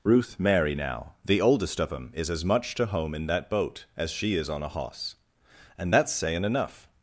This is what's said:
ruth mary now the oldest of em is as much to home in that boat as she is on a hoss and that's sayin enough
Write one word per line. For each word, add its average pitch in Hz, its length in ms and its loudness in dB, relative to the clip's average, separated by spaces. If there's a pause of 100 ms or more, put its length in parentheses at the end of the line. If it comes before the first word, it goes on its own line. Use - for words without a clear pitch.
ruth 117 360 4
mary 90 360 4
now 67 380 -6 (100)
the 95 180 2
oldest 107 380 2
of 78 140 0
em 65 200 -10
is 80 160 -4
as 82 140 -4
much 107 320 0
to 120 120 0
home 80 260 -2
in 78 140 -6
that 82 220 -2
boat 98 360 -2 (100)
as 80 160 -4
she 104 240 -2
is 76 140 -2
on 73 140 -6
a 73 40 -6
hoss - 480 -10 (640)
and 90 140 0
that's 147 200 4
sayin 85 300 -2
enough 110 460 -4 (140)